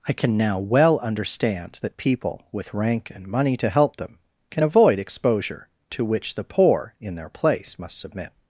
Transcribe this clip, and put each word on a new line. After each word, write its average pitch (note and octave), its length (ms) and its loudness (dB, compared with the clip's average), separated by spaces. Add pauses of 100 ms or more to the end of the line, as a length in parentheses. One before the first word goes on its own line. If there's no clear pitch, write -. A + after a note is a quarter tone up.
I C#3+ 60 -2
can A#2+ 220 0
now G#2+ 220 0
well C3 420 4
understand G#2+ 800 -4
that - 160 -6
people, - 560 -4
with G2+ 220 -8
rank A2+ 360 -2
and F#2+ 160 -16
money B2+ 300 0
to A2+ 140 -2
help D3 260 2
them, - 220 -12 (320)
can D#3 140 0
avoid D#3 360 6
exposure G2 720 -2 (220)
to - 140 -4
which A2 300 -2
the G#2 100 -6
poor, A#2+ 560 2
in F#2+ 160 -8
their D#2+ 140 -10
place, - 480 -2
must E2+ 200 -8
submit. F2 340 -10 (180)